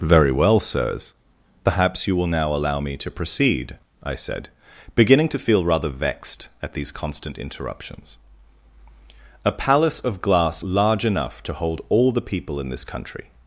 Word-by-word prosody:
"Very 80 -4 +6
well, 105 +11 +5
sirs, - - -1 0.5
perhaps 90 0 +2
you 95 - +1
will 90 0 0
now 80 -3 0
allow 75 0 -1
me 70 -1 -6
to - - -7
proceed," 60 0 +1 0.2
I - - -5
said, - - -6 0.5
beginning 135 +7 +7
to 140 - -3
feel 105 -7 +2
rather 80 -2 0
vexed 65 - -4
at - - -8
these 70 - -3
constant 75 -1 -8
interruptions. - - -10 1.3
"A - - +3
palace 145 +3 +3
of 105 -8 -5
glass 85 -4 +2
large 100 +3 +1
enough 95 - -2
to - - -6
hold 80 -1 -4
all 125 +4 +4
the 120 - -1
people 90 -7 -6
in 65 -1 -7
this 65 - -3
country." - - -12
90 Hz, 160 wpm, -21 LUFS, 75-110 Hz, 1.3 s, beginning